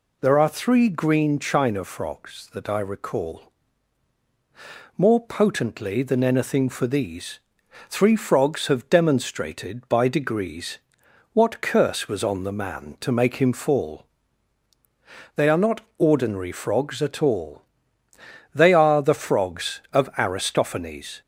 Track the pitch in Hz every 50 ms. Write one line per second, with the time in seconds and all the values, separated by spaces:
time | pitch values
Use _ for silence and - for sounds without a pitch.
0 | _ _ _ _ - 131 139 147 156 156 - - - 233 254 240 240 226 170 -
1 | - 156 156 156 151 151 147 139 - - - 147 139 120 104 95 90 - - -
2 | 92 78 73 _ - - - - - - - 98 95 - 104 107 101 95 101 -
3 | - - - 113 85 82 78 - - _ _ _ _ _ _ _ _ _ _ _
4 | _ _ _ _ _ _ _ _ _ _ _ - - - - - - _ _ -
5 | 170 214 233 233 233 _ - - 208 214 214 - 127 110 - - 110 98 98 123
6 | 135 127 135 127 127 127 127 131 117 - - 139 131 127 - - 131 120 135 147
7 | 123 87 82 87 - - - - _ _ _ _ _ _ _ - - _ - -
8 | 196 220 226 214 - - 175 135 135 147 160 - - - 143 123 - _ 185 170
9 | 170 160 139 123 - - - - 87 78 - - - 92 104 123 _ _ 120 117
10 | 123 131 127 160 127 123 113 107 95 85 78 85 - - - - _ _ _ _
11 | _ _ _ _ _ _ _ 220 226 226 - - - - - 226 156 98 92 -
12 | - - 107 95 113 104 101 92 92 98 98 104 101 92 78 69 71 76 76 _
13 | - 143 123 117 123 123 - - 135 127 123 - - - 143 117 85 78 76 -
14 | _ _ _ _ _ _ _ _ _ _ _ _ _ _ _ _ _ _ _ _
15 | _ _ - - - _ _ - 147 151 156 170 202 226 220 - _ _ _ _
16 | 165 156 151 131 127 110 101 92 92 90 90 - - 120 104 117 143 147 131 123
17 | 147 135 - - 160 139 113 92 80 76 73 - _ _ _ _ _ _ _ _
18 | _ _ _ _ - - - - _ _ _ 135 160 180 185 160 156 151 151 147
19 | 139 156 143 - - - 147 107 95 92 85 - - - - - _ _ - 139
20 | 135 - - - 117 98 92 98 - - - 147 117 - - 104 85 80 76 69
21 | - - - - _